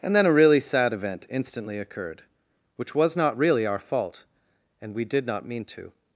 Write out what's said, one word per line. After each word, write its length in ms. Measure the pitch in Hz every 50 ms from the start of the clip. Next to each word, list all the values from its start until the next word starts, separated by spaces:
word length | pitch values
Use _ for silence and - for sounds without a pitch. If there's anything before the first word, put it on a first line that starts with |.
And 140 | - 185 202
then 100 | 208 196
a 80 | 180 151
really 260 | 147 156 156 151 139
sad 340 | - - - 131 123 120 117
event 340 | 98 98 101 95 87 - -
instantly 480 | 127 131 123 - - 123 107 110 104
occurred, 460 | 104 101 _ - 107 92 82 80 - - _ _ _ _ _ _ _ _ _ _
which 200 | - 123 - -
was 200 | 143 160 165 165
not 220 | 175 160 147 113
really 280 | 120 147 170 151 117 110
our 140 | 104 101 98
fault, 460 | - - 143 127 101 87 - - - _ _ _ _ _ _ _ _ _ _ _
and 140 | - 107 101
we 100 | 113 117
did 200 | 107 139 139 131
not 200 | 120 107 98 65
mean 200 | - 120 117 104
to. 260 | - - 92 90 87 _ _ _ _ _